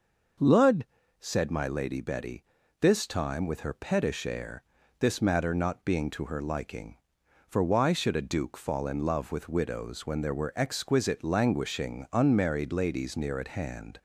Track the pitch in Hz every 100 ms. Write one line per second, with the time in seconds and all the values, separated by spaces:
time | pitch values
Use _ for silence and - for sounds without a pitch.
0 | _ _ _ _ 143 185 269 196 - _
1 | _ _ - 98 80 80 71 71 65 65
2 | 58 65 60 60 _ _ _ _ 160 208
3 | - 90 73 71 90 76 78 - - -
4 | 78 - 64 60 57 60 _ _ _ _
5 | 123 - 101 87 85 87 87 87 - 85
6 | 76 - 73 76 73 76 - 58 57 -
7 | _ _ _ _ _ 104 87 107 139 175
8 | 117 76 67 82 65 - - 71 71 69
9 | 78 80 65 76 - 82 71 58 58 62
10 | - 76 73 69 76 - 135 - - 135
11 | 110 - 80 92 120 73 65 - 65 62
12 | 67 113 139 113 87 73 71 87 92 71
13 | 64 - 71 67 67 107 71 60 55 -